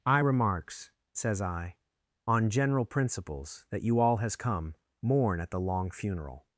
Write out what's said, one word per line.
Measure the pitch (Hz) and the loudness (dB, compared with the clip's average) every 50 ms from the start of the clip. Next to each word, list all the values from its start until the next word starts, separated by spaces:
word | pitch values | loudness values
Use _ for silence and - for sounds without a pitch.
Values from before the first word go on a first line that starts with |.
| _ | _
"I | 127 135 | 4 4
remarks," | 143 143 139 131 127 117 104 92 85 - - - - - - _ _ _ _ _ | 4 6 4 4 4 4 4 2 0 -4 -8 -16 -16 -16 -20 _ _ _ _ _
says | - - 117 107 95 | -4 -2 -2 -2 0
I, | 98 90 87 85 85 87 - _ _ _ _ _ _ _ _ _ _ | -2 -4 -4 -4 -6 -8 -12 _ _ _ _ _ _ _ _ _ _
"on | 113 113 113 113 110 | 0 2 2 2 2
general | 104 131 139 139 139 135 117 | 2 2 2 2 2 0 0
principles | - - 143 131 120 - - 90 - 76 69 69 - - - - _ | 0 0 -2 0 0 -2 -6 -8 -8 -10 -10 -10 -12 -14 -18 -12 _
that | - - - | -8 -4 0
you | 113 117 117 | 2 4 4
all | 117 120 120 | 4 4 4
has | 104 117 107 - | 2 0 -4 -4
come | - - 123 107 85 80 78 78 _ _ _ _ _ | -4 -4 -4 -2 -2 -4 -8 -10 _ _ _ _ _
mourn | - 117 135 143 127 107 90 82 | -2 0 2 2 2 2 0 0
at | 85 - | -4 -4
the | - 92 | -4 -2
long | 92 92 92 92 92 92 | -2 0 -2 -2 -2 -4
funeral. | - - - 104 95 85 76 69 64 67 _ _ _ | -6 -6 -4 -4 -4 -4 -6 -10 -12 -14 _ _ _